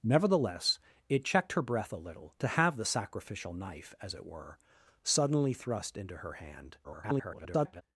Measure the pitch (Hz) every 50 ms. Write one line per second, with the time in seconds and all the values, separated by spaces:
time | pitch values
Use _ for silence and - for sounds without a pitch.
0 | - 110 131 156 190 202 190 165 127 95 87 87 - - - - _ - _ _
1 | _ _ 139 135 139 - - 190 185 - - 185 139 117 120 113 107 - - 85
2 | 82 87 80 - 78 76 _ _ - 123 - - 165 175 147 117 110 - - 120
3 | 101 - - - - - 104 - - 90 87 90 95 95 82 76 - - - _
4 | - 95 - - - 82 82 80 73 71 73 _ _ _ - - _ _ _ _
5 | _ - - 160 143 139 151 147 143 135 123 - - 123 117 101 - - - 107
6 | 98 90 87 80 - 85 - - 82 76 73 69 69 65 - - _ - 76 -
7 | - 107 139 135 - 95 - - - - - 160 147 - - 90 _ _ _